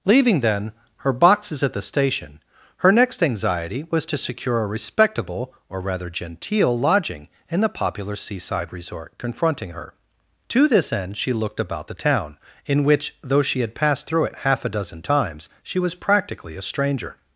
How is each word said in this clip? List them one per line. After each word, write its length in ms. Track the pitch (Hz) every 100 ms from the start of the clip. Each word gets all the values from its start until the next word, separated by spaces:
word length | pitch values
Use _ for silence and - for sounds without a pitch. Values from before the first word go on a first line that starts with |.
Leaving, 360 | - 262 247 175
then, 320 | 113 101 107 - _ _
her 160 | 139
boxes 480 | 123 170 202 - 139
at 140 | 135
the 80 | 104
station, 580 | - 147 139 - 73 76 _ _ _ _
her 140 | 180
next 300 | 214 247 -
anxiety 640 | 156 107 104 87 85 113 165
was 160 | 165 -
to 120 | 143
secure 440 | - 110 127 117
a 60 | 104
respectable, 840 | 107 - - 214 - 90 90 123 _ _
or 140 | 95
rather 280 | 92 92 87
genteel, 680 | 87 85 85 - 214 147 120
lodging 500 | 139 196 165 78 73 _ _
in 100 | 170
the 100 | 214
popular 460 | - 95 95 98 104
seaside 560 | - 98 - 92 87
resort 460 | 92 85 85 80 -
confronting 540 | 120 117 165 151 90
her. 220 | 82 73 _ _ _ _ _ _
To 180 | 240 294
this 240 | 220 -
end 260 | 107 92 98
she 160 | -
looked 260 | 113 107 -
about 300 | 98 80 -
the 80 |
town, 420 | - 147 127 78 76 - -
in 180 | - 143
which, 340 | 143 147 - _
though 180 | 123 143
she 200 | 139 131
had 140 | 113
passed 320 | - 151 139 -
through 180 | 165
it 120 | 135 -
half 240 | 139 135
a 40 | 113
dozen 320 | 104 98 80
times, 480 | - 143 95 78 - _
she 160 | - 185
was 160 | 180
practically 600 | - - 202 196 101 82
a 60 | 80
stranger. 560 | - - 139 135 76 - _